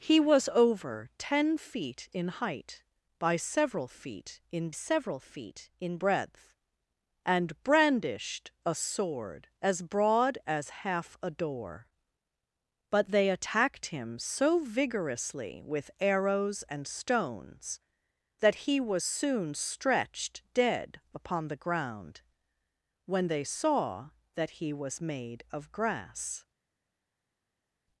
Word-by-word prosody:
He 315 0 +7
was 295 -4 +6
over 150 - +3
ten 300 +2 +2
feet 125 - -8
in 180 -1 -3
height 180 - -6 0.4
by 170 0 +3
several 255 - 0
feet - - -13
in 165 -1 -4
several 315 - -1
feet - - -15
in 175 -1 -5
breadth, 195 +2 0 0.7
and 180 -2 +3
brandished 305 - +4
a - - +1
sword - - -3
as 190 -1 +1
broad 215 +8 +4
as 155 +5 -4
half 170 -3 -3
a 180 - -3
door; 145 -7 -7 1.0
but 205 -1 +3
they 200 -1 +5
attacked 220 +7 +2
him 115 -7 -8
so 300 - +3
vigorously 225 - -2
with 150 -1 -4
arrows 195 +1 +2
and 145 -1 -7
stones 240 - -3 0.6
that 215 +6 +4
he 280 -1 +4
was 200 -10 0
soon 235 - 0
stretched 255 - 0
dead 245 -2 +1
upon 165 -4 -4
the 150 - -7
ground, 130 - -4 0.8
when 185 -1 +1
they 155 -4 -1
saw 230 - 0 0.2
that 160 +2 -4
he 150 -2 -2
was 140 0 -6
made 125 -7 -7
of 150 0 -10
grass. 225 +2 -3
185 Hz, 115 wpm, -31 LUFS, 150-240 Hz, 1.0 s, He